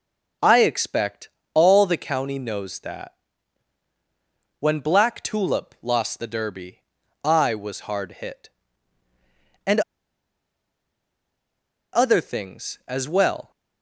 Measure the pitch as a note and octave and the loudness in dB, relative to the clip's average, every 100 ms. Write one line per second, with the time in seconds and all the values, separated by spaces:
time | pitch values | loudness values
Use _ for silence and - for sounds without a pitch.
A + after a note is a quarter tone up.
0 | _ _ _ _ F3 A#3+ G3+ - - A#2 | _ _ _ _ 4 6 4 0 -4 -2
1 | G2+ _ - _ _ D#3 F3 G3 F#3+ E3+ | -4 _ -20 _ _ 4 6 6 4 0
2 | - C3+ C#3 C#3 B2 G#2 G2 - - F2 | -2 -4 -4 -6 -4 -6 -6 -10 -10 -10
3 | E2+ _ _ _ _ _ _ _ _ _ | -14 _ _ _ _ _ _ _ _ _
4 | _ _ _ _ _ _ D3+ D3+ D3+ F#3 | _ _ _ _ _ _ -2 0 2 2
5 | A#3 - - G#3+ F3+ A2 - _ A#2 A#2+ | 2 -2 -6 -4 0 -2 -4 _ -2 -2
6 | G#2+ - A#2 A2+ A2 F#2+ F2+ _ _ _ | -2 -8 -8 -6 -6 -8 -14 _ _ _
7 | _ _ D3 D#3+ C3+ A2 G#2 F#2+ - G#2 | _ _ 0 2 2 -2 -8 -10 -6 -6
8 | F#2+ - G#2+ - - _ _ _ _ _ | -6 -10 -12 -12 -20 _ _ _ _ _
9 | _ _ _ _ _ _ - G#3+ - _ | _ _ _ _ _ _ -2 -2 -2 _
10 | _ _ _ _ _ _ _ _ _ _ | _ _ _ _ _ _ _ _ _ _
11 | _ _ _ _ _ _ _ _ _ A3+ | _ _ _ _ _ _ _ _ _ 0
12 | B3 G3+ - A#2 F#2+ G2 - - - C3+ | 4 2 2 -8 -8 -12 -14 -14 -8 -8
13 | C3 F3+ E3 - - _ _ _ | -2 0 0 -2 -12 _ _ _